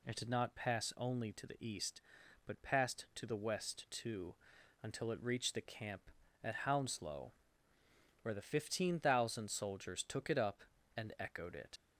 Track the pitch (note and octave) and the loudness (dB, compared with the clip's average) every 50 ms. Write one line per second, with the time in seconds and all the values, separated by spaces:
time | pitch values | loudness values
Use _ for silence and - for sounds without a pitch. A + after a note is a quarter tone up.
0 | _ A#2 A2 - A#2 A#2 B2 A#2+ B2 A2+ _ - - B2 A#2 A2 - - - - | _ -6 -6 -4 -2 2 4 4 4 2 _ -2 2 2 2 2 0 -2 -2 0
1 | A#2+ B2 B2+ B2 A#2 G#2+ G2 - - B2 - - - A#2 G#2 F2 - - - - | 0 0 2 0 0 -2 -4 -8 -10 -10 -8 -6 -4 -4 -4 -2 -4 -4 -6 -8
2 | _ - - - - - - - _ - G#2 _ - - C#3+ C3+ B2+ A#2+ - - | _ -20 -20 -20 -20 -20 -20 -16 _ -8 -8 _ 0 2 4 4 4 4 0 -8
3 | - - _ - - A2 A#2 G#2 G#2 A2+ G#2+ - - - - - - _ - - | -10 -12 _ -10 -2 -2 -2 0 2 2 2 2 0 -6 -8 -8 -10 _ -10 -6
4 | - A#2 A2 F#2+ F2 F2 - _ - - - - - - - _ - A2 - - | -4 -2 -2 -2 -4 -6 -8 _ -20 -20 -20 -20 -20 -20 -16 _ -8 -8 -4 -2
5 | A#2+ A2+ A2 - - A#2+ B2 B2+ - - - A2+ - - - - A2+ G#2+ G2 F#2+ | 0 0 0 0 2 2 2 2 2 0 0 -2 -6 -6 -10 -6 -6 -6 -6 -6
6 | _ - - - - - _ _ - A2 A2 - - C#3 C#3+ C#3+ C3+ A#2+ - - | _ -18 -20 -20 -20 -20 _ _ -4 -2 -2 0 2 2 2 2 2 0 -4 -4
7 | F2+ D2+ D2 C#2+ B1+ - - _ _ _ _ _ _ _ _ _ _ _ - - | -4 -6 -4 -6 -8 -10 -14 _ _ _ _ _ _ _ _ _ _ _ -20 -20
8 | - - _ _ _ A#2 G#2+ G2 - - - D3+ D3 - - - F#3 F3+ F3 E3 | -20 -20 _ _ _ -4 -4 -4 -4 0 0 0 0 0 0 2 4 4 4 6
9 | - D3 C3 B2 A#2 A2+ - A#2+ G#2+ G2+ - - G#2+ G2+ G2 F#2+ - F#2 F2+ - | 6 8 8 8 6 4 2 -4 -4 -2 -2 0 0 0 -2 -4 -6 -6 -4 -4
10 | - - - C3+ - - D#3+ C3 A2+ G2+ - _ - - _ _ _ _ _ A#2 | -4 -2 -4 -4 0 2 4 4 4 2 0 _ -20 -20 _ _ _ _ _ -6
11 | A2+ G#2 - - F#2+ - _ - E2+ F2 F2 D2 - - - - _ _ _ | -6 -6 -4 -6 -6 -6 _ -6 -6 -6 -6 -8 -10 -12 -14 -18 _ _ _